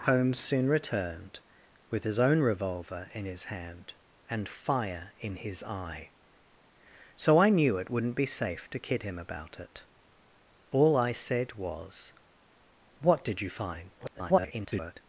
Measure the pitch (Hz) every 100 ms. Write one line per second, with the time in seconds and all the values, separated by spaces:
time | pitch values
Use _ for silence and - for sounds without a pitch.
0 | - 127 127 127 - 135 131 151 - 107
1 | 87 85 92 - _ - _ _ _ 110
2 | 107 107 127 160 131 92 95 90 85 90
3 | 90 110 98 90 - 98 85 87 92 -
4 | _ _ - 113 101 - - 131 104 87
5 | 95 - 107 92 107 92 107 98 90 76
6 | 73 _ _ _ _ _ _ _ - -
7 | - - - 156 208 190 143 95 92 120
8 | 120 123 135 - 107 85 - 123 - 120
9 | 104 87 85 82 78 - - - - _
10 | _ _ _ _ _ _ _ 135 156 143
11 | 120 117 - 120 123 107 92 80 87 -
12 | - - _ _ _ _ _ _ _ _
13 | 160 165 - 98 95 - 98 85 92 _
14 | - - 90 185 - 113 98 101 85 -